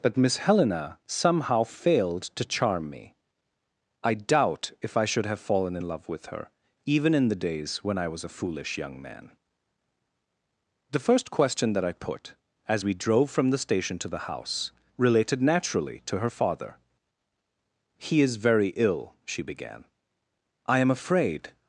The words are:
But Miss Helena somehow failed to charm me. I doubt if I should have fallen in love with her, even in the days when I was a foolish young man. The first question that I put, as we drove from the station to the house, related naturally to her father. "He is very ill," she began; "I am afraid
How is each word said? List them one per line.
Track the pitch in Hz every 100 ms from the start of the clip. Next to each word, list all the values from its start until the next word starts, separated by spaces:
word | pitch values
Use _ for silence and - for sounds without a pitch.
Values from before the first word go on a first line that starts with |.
But | 120 131
Miss | 127 -
Helena | - 208 127 82 76 -
somehow | - - 175 170 135 117
failed | 113 - 175 151 90 87
to | - -
charm | 123 - 117 90 78
me. | 65 55 _ _ _ _ _ _ _ _ _
I | 117
doubt | 110 101 151 110 78 - -
if | 113 113
I |
should | 107 123 104
have | 104
fallen | - 98 92
in | 90
love | 87 80 -
with | 80 -
her, | - - _ _ _
even | - 147 156
in | 151 123
the |
days | 98 90 78 76 -
when | 101 98
I | 85
was | 82
a | 85
foolish | - 92 76 67 -
young | 71 65
man. | 67 50 - _ _ _ _ _ _ _ _ _ _ _ _ _ _ _ _
The | 135
first | - 247 -
question | - 135 - 117
that | 98
I | 90
put, | - - 69 - - _ _ -
as | 110
we | 101
drove | 92 113 113 139
from | - 131
the | 135
station | - 95 - 90
to | 87
the | 82 -
house, | 69 64 - - _ _ -
related | 123 113 110 131
naturally | 135 175 - 98 71 - -
to | 95
her | 117
father. | - 104 78 - - _ _ _ _ _ _ _ _ _ _ _ _
"He | - 156
is | 139
very | 113 117 113 98
ill," | - 110 80 60 _
she | - -
began; | 73 - 58 55 - _ _ _ _ _ _ _ -
"I | 131
am | 131
afraid | 127 - 180 120 73 - _